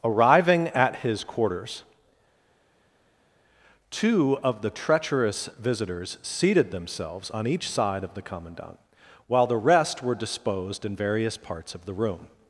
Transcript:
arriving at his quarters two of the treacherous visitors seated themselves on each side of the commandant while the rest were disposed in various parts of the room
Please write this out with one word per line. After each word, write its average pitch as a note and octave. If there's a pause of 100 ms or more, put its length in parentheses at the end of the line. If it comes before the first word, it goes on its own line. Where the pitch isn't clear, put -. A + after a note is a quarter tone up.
arriving D#3+
at B2+
his A2+
quarters F#2+ (2000)
two E3+
of A#2+
the G#2+
treacherous C3+
visitors G#2
seated F3+
themselves F2
on A2
each F3
side G2
of F#2
the F#2+
commandant E2+ (500)
while B2
the A#2+
rest D3+
were B2
disposed G2
in G2+
various G#2+
parts -
of F2
the G2+
room G2 (220)